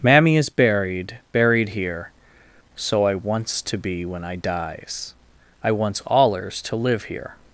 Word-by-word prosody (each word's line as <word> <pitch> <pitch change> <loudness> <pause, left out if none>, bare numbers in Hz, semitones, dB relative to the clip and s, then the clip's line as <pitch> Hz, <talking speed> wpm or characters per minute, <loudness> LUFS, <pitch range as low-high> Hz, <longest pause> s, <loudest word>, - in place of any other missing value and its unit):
Mammy 150 +5 +8
is 150 -3 +3
buried 100 -4 +1 0.2
buried 115 -2 +4
here; 90 -5 -6 0.6
so 105 -2 0
I 100 -1 +2
wants 110 +3 -3
to 110 - -4
be 90 -2 -5
when 90 -1 -8
I 90 +1 -7
dies. 85 -7 -6 0.5
I 110 - +1
wants 105 -2 -1
allers 100 -7 +3
to 110 - -5
live 120 -2 0
here." - - -10
105 Hz, 150 wpm, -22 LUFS, 90-115 Hz, 0.6 s, Mammy